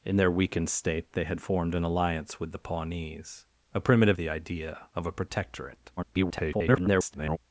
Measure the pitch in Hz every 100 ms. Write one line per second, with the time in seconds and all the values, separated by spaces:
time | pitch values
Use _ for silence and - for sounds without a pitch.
0 | - 98 92 87 92 87 82 - 90 80
1 | - - 80 87 - 92 85 85 85 87
2 | 87 80 73 - 80 80 - 85 80 85
3 | 80 78 - - _ _ _ 101 - 117
4 | 110 90 82 78 78 85 78 78 - -
5 | 85 - 92 - 87 - 67 64 - -
6 | - 92 92 - 80 - - - 92 95
7 | - - 76 78 _